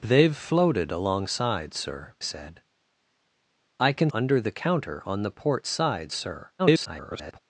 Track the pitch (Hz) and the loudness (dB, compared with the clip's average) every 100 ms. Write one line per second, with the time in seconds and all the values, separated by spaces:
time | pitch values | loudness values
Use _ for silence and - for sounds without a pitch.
0 | 110 131 160 147 - 165 175 113 78 82 | 6 6 6 2 0 2 4 2 -2 -2
1 | 98 98 95 - 120 95 78 - - 69 | 0 0 -2 -2 -2 -2 -4 -8 -8 -10
2 | 76 _ - - 78 85 _ _ _ _ | -14 _ -10 -10 -14 -18 _ _ _ _
3 | _ _ _ _ _ _ _ - 131 143 | _ _ _ _ _ _ _ 0 0 2
4 | 156 113 127 135 107 - 165 175 78 76 | 2 2 2 2 0 -4 -2 -2 -2 -10
5 | 92 98 104 - 151 131 - - 160 98 | -6 -4 -4 -2 -2 -2 -4 -2 -2 -2
6 | 80 - 92 76 - - 185 160 - 80 | -6 -8 -8 -10 -14 2 4 4 2 -12
7 | 76 - - - | -12 -12 -12 -16